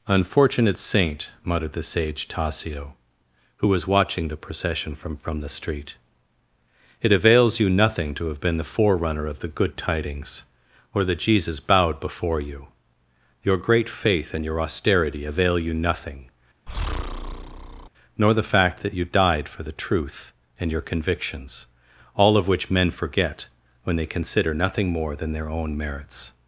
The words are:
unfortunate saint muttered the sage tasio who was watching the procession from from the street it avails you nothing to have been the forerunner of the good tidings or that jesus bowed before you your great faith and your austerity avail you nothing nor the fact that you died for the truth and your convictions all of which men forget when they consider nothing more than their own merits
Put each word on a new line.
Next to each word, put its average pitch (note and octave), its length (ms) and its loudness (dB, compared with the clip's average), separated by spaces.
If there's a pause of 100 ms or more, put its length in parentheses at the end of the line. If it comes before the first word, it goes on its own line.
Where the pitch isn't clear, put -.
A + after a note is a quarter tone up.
unfortunate G2+ 720 4
saint D#2+ 500 0 (140)
muttered D#2+ 300 -2
the E2 100 -4
sage D#2 440 -4
tasio D2+ 680 -6 (600)
who - 100 0
was F#2 180 2
watching F#2 440 2
the D#2+ 80 -6
procession E2 580 -4
from D#2+ 200 -8
from D#2 260 -6
the D2 80 -8
street - 480 -8 (1040)
it G#2 80 4
avails A2+ 480 6
you G2+ 100 4
nothing F#2 460 2
to E2+ 100 -4
have D2+ 160 -6
been E2+ 160 0
the D#2+ 140 -4
forerunner E2+ 560 0
of D2 140 -6
the F2 60 -6
good F2 300 -2
tidings D2+ 680 -4 (520)
or G2+ 80 2
that F2+ 160 0
jesus F2 400 2
bowed F2+ 400 4
before D#2+ 420 -4
you C#2 280 -12 (760)
your F#2+ 140 2
great A#2 300 2
faith - 460 -2
and D#2+ 100 -4
your D#2 160 -2
austerity D#2 640 0
avail F2 360 2
you E2 140 -2
nothing D#2+ 580 -4 (1800)
nor G#2+ 160 6
the G#2+ 180 0
fact F#2 300 4
that G2 140 -4
you F2+ 100 -2
died E2+ 420 2
for - 180 -12
the D2+ 80 -8
truth - 600 -4 (260)
and E2 140 -2
your D#2 100 -2
convictions D2+ 840 -4 (480)
all G#2+ 240 6
of F#2 100 2
which F2+ 220 0
men F#2 200 4
forget D#2+ 580 -2 (340)
when F2 140 0
they D#2+ 100 -2
consider E2+ 480 -2
nothing F#2 340 0
more D#2+ 260 -2
than D#2 200 -6
their D#2 160 -4
own D#2 260 -4
merits D2 560 -8 (160)